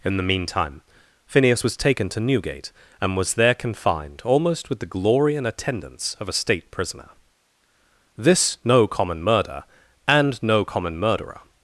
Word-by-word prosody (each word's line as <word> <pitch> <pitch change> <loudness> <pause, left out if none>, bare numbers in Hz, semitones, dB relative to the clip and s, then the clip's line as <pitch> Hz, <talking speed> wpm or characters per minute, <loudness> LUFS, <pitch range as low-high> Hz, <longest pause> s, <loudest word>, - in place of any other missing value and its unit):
In 95 +1 -1
the 95 - -2
meantime 95 -1 -2 0.5
Phineas 125 -4 +5
was 120 -3 -2
taken 120 -9 +1
to 110 - -6
Newgate, 125 -3 -2 0.3
and 95 -1 -2
was 95 -1 0
there 115 +2 +6
confined, 80 -12 -4
almost 160 +6 +1
with 135 - -6
the - - -9
glory 130 +10 +2
and 135 -5 -5
attendance 115 - -5
of - - -9
a - - -7
State - - -1
prisoner. - - -7 1.1
This 175 +3 +4
no 120 -3 +5
common 85 -5 -4
murder, - - 0 0.4
and 140 -4 +4
no 110 -3 +2
common 85 -2 -5
murderer. 110 +1 -2
110 Hz, 155 wpm, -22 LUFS, 95-130 Hz, 1.1 s, there